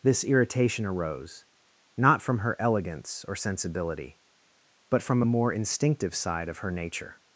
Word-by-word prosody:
This 130 -1 +4
irritation 125 -4 +3
arose, 85 -5 -6 0.5
not - - +6
from 130 -3 0
her 115 +2 -1
elegance 100 -9 -2
or - - -5
sensibility, 85 -4 -5 0.7
but - - +2
from 125 -2 +1
a 120 - +4
more 120 +1 +3
instinctive 110 - 0
side 85 -2 -2
of 85 - -9
her 95 - -5
nature. 85 -1 -7
105 Hz, 145 wpm, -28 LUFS, 85-120 Hz, 0.7 s, not